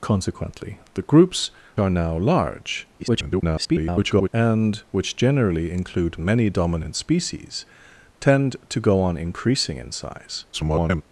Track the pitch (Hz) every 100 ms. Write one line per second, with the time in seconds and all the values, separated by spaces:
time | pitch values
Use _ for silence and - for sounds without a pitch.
0 | - 101 - - 82 - - 101 - -
1 | - 151 180 - - - - - 98 90
2 | 82 82 104 170 76 - - - - _
3 | - 113 71 92 85 78 - 85 80 87
4 | 101 101 95 117 117 110 110 101 - 98
5 | - - 123 139 107 82 82 90 90 -
6 | 85 - 85 117 107 92 85 85 82 -
7 | - 170 - - - - - - - -
8 | - _ 143 139 135 - - 117 113 95
9 | 92 82 85 - 120 127 - 69 60 -
10 | - - - - - - 78 80 82 82
11 | -